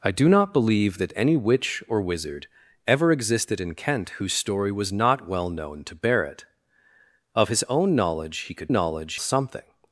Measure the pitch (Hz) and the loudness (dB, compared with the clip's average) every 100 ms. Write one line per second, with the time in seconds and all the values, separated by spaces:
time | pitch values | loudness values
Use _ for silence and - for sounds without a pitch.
0 | 98 92 147 202 196 151 113 107 104 92 | -2 2 6 6 4 2 2 2 2 0
1 | 92 95 127 160 107 131 - - - 110 | -4 0 2 2 2 0 0 -8 -4 -2
2 | 90 85 78 71 - _ _ _ - 135 | 0 -4 -6 -10 -14 _ _ _ 2 4
3 | 165 151 110 113 - 104 90 80 - 135 | 4 2 2 0 0 -4 -4 -4 -4 -2
4 | 87 - 95 - - 98 101 101 98 98 | -4 -6 -4 -4 -2 -2 -2 -2 -4 2
5 | 120 135 85 92 87 82 76 76 73 80 | 2 2 -2 -2 -2 -4 -8 -10 -14 -4
6 | 117 120 73 - - _ _ _ _ _ | 0 0 0 -8 -20 _ _ _ _ _
7 | _ _ _ 113 107 117 - 139 196 147 | _ _ _ 2 2 2 0 0 2 2
8 | 90 80 80 80 - - - 113 85 80 | 2 -2 -6 -10 -12 -12 -2 0 0 -2
9 | 78 - - 135 135 - _ _ _ | -8 -8 -2 -2 -2 -10 _ _ _